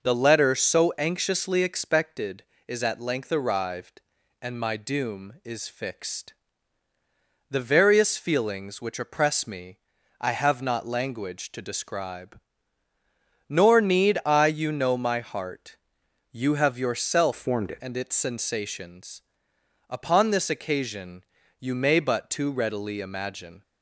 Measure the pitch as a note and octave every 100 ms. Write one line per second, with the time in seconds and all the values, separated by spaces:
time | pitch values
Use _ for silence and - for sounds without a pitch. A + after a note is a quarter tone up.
0 | B2+ B2 C#3 D3+ C3+ C3 - E3 E3+ -
1 | D#3 F3+ - F#3 - F#3 F3+ - - D#3
2 | D#3+ - G2+ F#2 _ _ - A#2+ A#2 A2
3 | A#2+ B2+ - D#3+ B2 G2 F#2 F2+ - -
4 | _ _ _ _ B2 B2 A2+ A2 G#2 C#3+
5 | B2 G2 G2 C3 A#2 A2+ - _ G#2 -
6 | - - - _ _ _ _ _ _ _
7 | _ _ _ _ _ C3+ A#2+ D3 G3+ G#3+
8 | G#3 - - D3 G#2+ G2 G2 - A#2 -
9 | A#2+ - D3 - - F#2 F2+ F#2 _ _
10 | _ _ A#2+ A#2 C#3 B2 C3 A#2+ A#2 A#2+
11 | C3+ A2+ F#2+ F2+ - - G#2 G2 - G2+
12 | F#2+ F2+ F#2 - _ _ _ _ _ _
13 | _ _ _ _ _ D3 G#3+ A#3 G3+ F#3
14 | G3 G3 - D3 D3+ D#3 D#3 D3+ B2+ B2+
15 | B2 A#2+ G#2+ G#2 F#2 - - - _ _
16 | _ _ _ A2+ C3+ D3 D3 B2 B2+ A#2+
17 | - E3+ D#3+ - - B2 G2 - B2+ B2
18 | B2+ - C3+ A#2 - A2+ G2+ - F2 F2
19 | - - _ _ _ _ _ _ _ B2
20 | - F3 A3 G3 - D#3 - C#3+ B2 G#2
21 | F2+ F2+ _ _ _ _ B2+ B2+ C3+ E3
22 | C#3 A2+ - - C#3+ B2+ A2 G#2 G#2 G#2
23 | F#2+ F#2+ G2 F#2 E2+ F2 _ _